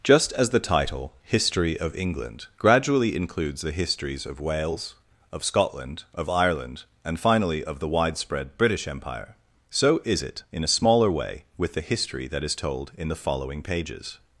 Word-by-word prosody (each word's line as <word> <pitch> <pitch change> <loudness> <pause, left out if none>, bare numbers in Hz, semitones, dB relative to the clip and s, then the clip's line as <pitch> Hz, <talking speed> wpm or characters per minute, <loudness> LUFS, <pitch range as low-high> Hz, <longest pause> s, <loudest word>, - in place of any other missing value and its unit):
Just 145 +2 +7
as 125 -2 +3
the - - +4
title - - -1
"History 85 -3 +2
of 80 -1 -4
England" 90 -3 -6
gradually 125 +1 +5
includes 80 -5 -4
the 80 - -4
histories 70 -5 -2
of 70 - -10
Wales, 80 +1 -3 0.4
of - - -9
Scotland, - - 0
of - - -5
Ireland, 90 -8 0 0.2
and 80 +1 -4
finally 105 -9 +3
of 80 -2 -8
the 80 - -5
widespread 80 -4 -2
British 115 -7 +2
Empire, 70 -3 -9 0.3
so - - +4
is - - 0
it - - -9
in 80 - -5
a 80 - +5
smaller 115 -2 +6
way 80 - -5
with - - -3
the - - -3
history 65 - -3
that 70 - -4
is 75 - 0
told 65 0 -6
in 80 - -5
the 80 - -5
following 70 +2 -4
pages. 85 -3 -6
80 Hz, 170 wpm, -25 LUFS, 75-95 Hz, 0.4 s, Just